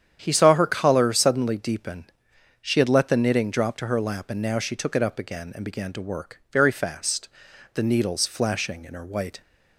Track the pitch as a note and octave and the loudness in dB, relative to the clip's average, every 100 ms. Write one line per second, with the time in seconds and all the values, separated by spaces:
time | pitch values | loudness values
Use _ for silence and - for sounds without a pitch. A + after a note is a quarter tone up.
0 | _ _ - D3 D#3+ D#3 E3 - D3+ C3 | _ _ -4 6 8 8 2 2 4 6
1 | A#2+ A2+ C3+ B2+ A#2+ G#2+ A#2 A2 - F2 | 4 4 2 2 -2 -2 -4 -6 -6 -14
2 | - _ _ _ _ _ - D3+ B2 C3 | -16 _ _ _ _ _ -2 2 4 4
3 | C3 B2 A#2+ B2 G#2+ A2 A2 - A2+ A#2+ | 4 2 4 2 0 -2 -2 -4 -4 -2
4 | G#2+ G2+ - G#2 A2 A2+ - A#2 C#3+ B2 | -2 -6 -8 -6 -2 -4 -4 -6 -4 -2
5 | A2+ - F#2+ F2 E2+ F#2 G#2 G#2+ F#2+ G2 | -2 -4 -10 -10 -12 -10 -8 -8 -8 -8
6 | F#2+ F2 - - _ C3+ C#3 - F2+ D#2 | -8 -8 -10 -20 _ 2 2 2 -6 -6
7 | - - - - - - - - A2+ A#2 | -8 -8 -10 -20 -20 -20 -12 -4 0 0
8 | G2+ F2 - - A2+ G#2+ - E2+ E2 F2 | 0 -4 -6 -2 -2 -2 -6 -10 -14 -14
9 | F2 G2+ F#2 - _ _ _ | -8 -6 -6 -12 _ _ _